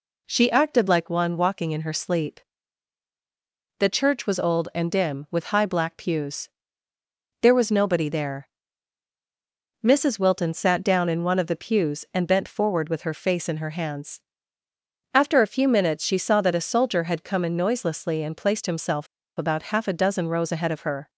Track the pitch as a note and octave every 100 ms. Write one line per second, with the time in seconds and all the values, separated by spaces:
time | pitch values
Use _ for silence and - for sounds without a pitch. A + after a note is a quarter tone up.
0 | _ _ - - A#3+ B3+ D4+ B3 G3 F3
1 | - E3+ E3+ E3+ F3+ G3 E3 D#3 D#3 D#3
2 | - F3 D3+ - _ _ _ _ _ _
3 | _ _ _ _ _ _ _ _ G3 -
4 | C#4 C#4 - F#3 F3 E3+ D#3+ F3 E3 F#3+
5 | E3+ C#3 D3 E3+ - G#3 G#3 F3 E3 -
6 | - D#3+ C#3+ - - _ _ _ _ _
7 | _ _ _ _ A#3 B3+ A3 G#3 G3+ F3
8 | D3+ D#3 D3 C#3 - _ _ _ _ _
9 | _ _ _ _ _ _ _ _ A3 C#4+
10 | D4 A3 F#3+ F#3 E3 E3 F#3 F3 F#3+ F#3
11 | F3 E3 F3 F#3 E3 E3+ - A3 D#3 D3
12 | - F#3 F3 F#3+ F#3 - G#3 F3 D#3+ D#3+
13 | E3+ D3+ F#3+ F3+ - D#3 D#3 D#3 D#3+ C#3+
14 | C#3+ - _ _ _ _ _ _ _ _
15 | _ C4 C#4+ C#4+ G#3+ - C4+ A3 F3 D#3
16 | - F#3 - G#3 F#3 F3 - A#3 B3+ F3
17 | E3 E3+ - F#3+ E3+ E3+ F3+ A#3+ E3+ D#3+
18 | - D#3 D3+ D#3+ G3+ G#3+ - E3 - D3
19 | - _ _ - D#3+ D#3 - G#3+ A3 E3+
20 | F#3+ G3 E3 E3 E3+ D#3+ E3+ D#3 D#3+ C#3
21 | C#3+